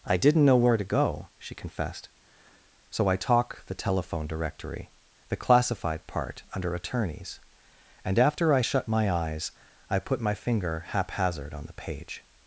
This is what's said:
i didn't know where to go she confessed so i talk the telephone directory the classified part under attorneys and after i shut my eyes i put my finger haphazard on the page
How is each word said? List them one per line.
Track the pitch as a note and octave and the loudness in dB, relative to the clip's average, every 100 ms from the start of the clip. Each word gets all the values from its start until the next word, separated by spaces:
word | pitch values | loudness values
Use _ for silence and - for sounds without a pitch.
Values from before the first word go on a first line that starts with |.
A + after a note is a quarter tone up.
i | - F#2 | 0 4
didn't | C3+ D3+ | 6 6
know | C#3+ B2+ | 6 6
where | A#2+ A2+ | 6 2
to | |
go | G2 A#2+ B2+ D#2 F#2 _ | 2 0 0 -2 -10 _
she | - | -14
confessed | - E2+ - D#2 - - _ _ _ - _ _ _ _ | -10 -10 -6 -6 -6 -16 _ _ _ -20 _ _ _ _
so | - G2 | 0 0
i | F#2+ | 0
talk | - A#2+ B2 - - | 2 2 2 -10 -10
the | |
telephone | F#2 - F#2+ - D#2+ D#2 | -6 0 -2 -2 -4 -4
directory | D#2+ D#2 - D2+ C#2+ - _ _ _ _ | -4 -4 -6 -10 -10 -12 _ _ _ _
the | G#2 | -6
classified | - B2 - A#2 E2+ D#2 - | 4 4 4 -4 -4 -4 -4
part | F2+ C2+ - - | -6 -6 -10 -10
under | F#2+ F2+ | -6 -4
attorneys | F2 - B2 G2 D2+ F2 - - _ _ _ _ - | -4 -4 -2 -2 -4 -12 -16 -20 _ _ _ _ -10
and | - F#2+ | 0 4
after | C3 - E3 | 4 4 2
i | C3+ | 4
shut | A#2+ C#3 - | 2 -2 0
my | A2 G#2+ | 0 2
eyes | F2 D#2+ D#2 - _ - _ _ | 2 0 -4 -8 _ -20 _ _
i | G2 | -4
put | - C3 | 0 -2
my | A2 | 0
finger | G#2 - A2+ F2+ D#2+ - | -2 -2 0 0 -4 -2
haphazard | G2+ - - F#2 E2 C#2 | -2 -2 0 -2 -2 -8
on | C#2+ D2+ | -10 -10
the | |
page | - - C#2+ D2+ - _ _ | -10 -8 -8 -10 -16 _ _